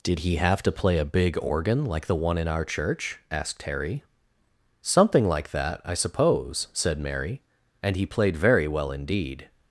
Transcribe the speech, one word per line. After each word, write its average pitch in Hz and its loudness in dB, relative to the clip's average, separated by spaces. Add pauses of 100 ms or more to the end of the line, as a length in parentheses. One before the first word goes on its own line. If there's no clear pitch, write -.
"Did 87 0
he 87 0
have 87 2
to 104 2
play 90 2
a 78 2
big 90 2
organ 95 0
like 80 -4
the 95 2
one 85 0
in 82 -2
our 80 -2
church?" - -6 (100)
asked - -6
Harry. 73 -4 (760)
"Something 175 4
like 78 0
that, 71 -2
I 90 -4
suppose," 71 0
said 78 -2
Mary; 71 -4 (400)
"and 101 0
he 92 0
played 98 2
very 90 4
well 73 -2
indeed. 69 -6 (180)